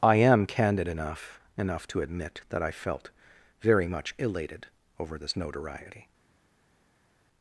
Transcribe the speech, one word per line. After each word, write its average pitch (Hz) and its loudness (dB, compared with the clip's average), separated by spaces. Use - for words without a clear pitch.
I 110 8
am 110 6
candid 101 2
enough 80 -6
enough 92 -4
to 95 -4
admit 80 -6
that 85 -4
I 80 -2
felt - -6
very 104 4
much 85 -6
elated 90 -6
over 80 -8
this 71 -8
notoriety. 76 -8